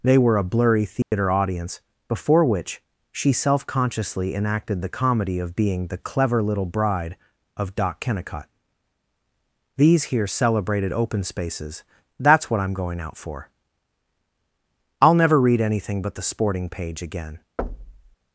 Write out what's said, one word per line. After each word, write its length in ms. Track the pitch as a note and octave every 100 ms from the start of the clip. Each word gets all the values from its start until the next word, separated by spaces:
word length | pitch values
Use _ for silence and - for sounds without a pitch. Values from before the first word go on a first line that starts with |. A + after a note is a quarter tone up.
They 140 | B2+ C3
were 200 | A#2+ G#2+
a 60 |
blurry 420 | F#2 A2+ A#2+ A2
theater 440 | G#2 - - G2+ G2
audience 520 | F#2+ F#2+ F2+ E2+ - _ _ _
before 360 | G#2+ - D#3+
which 380 | D3 F#2+ - - _ _ _
she 220 | - C#3+
self 340 | B2+ C#3+ C#3 -
consciously 680 | C3+ B2+ A2+ G2+ F#2+ F#2
enacted 460 | E2 G#2 G#2+ - F#2+
the 80 | F2+
comedy 500 | - B2+ A#2 G2 F2+
of 180 | F2 E2+
being 320 | G#2 F2+ F2
the 80 | F2+
Clever 440 | - - C3 A#2+
Little 260 | G#2 G2+ F#2
Bride 500 | G#2+ G#2+ F#2 E2 - _ _ _ -
of 180 | F#2+
Doc 240 | G2 F#2+ -
Kennicott: 480 | B2+ G2 - D2+ - _ _ _ _ _ _ _ _ _ _ _ _ -
"These 280 | D3+ E3
here 240 | - A#2+ G2+
celebrated 640 | - A#2+ A2 G2 G2+ F#2+
Open 320 | G#2+ A#2 G#2+
Spaces, 580 | F#2 - F2 - D2+ D#2 _ _ _ _
that's 320 | C3+ D#3 -
what 120 | G#2+
I'm 120 | F#2+
going 280 | F#2+ F2+ E2+
out 160 | D#2+ -
for. 340 | E2 C#2+ - _ _ _ _ _ _ _ _ _ _ _ _ _ _ _
I'll 140 | D3
never 260 | E3+ D#3+ D3+
read 200 | B2 A#2+
anything 400 | A2 G#2+ - G2+
but 140 | G2
the 80 | -
sporting 460 | - - G#2+ F#2 F2+
page 340 | - E2+ D#2+
again. 380 | E2+ F2 D#2 D#2+ _ - - - - - - _ _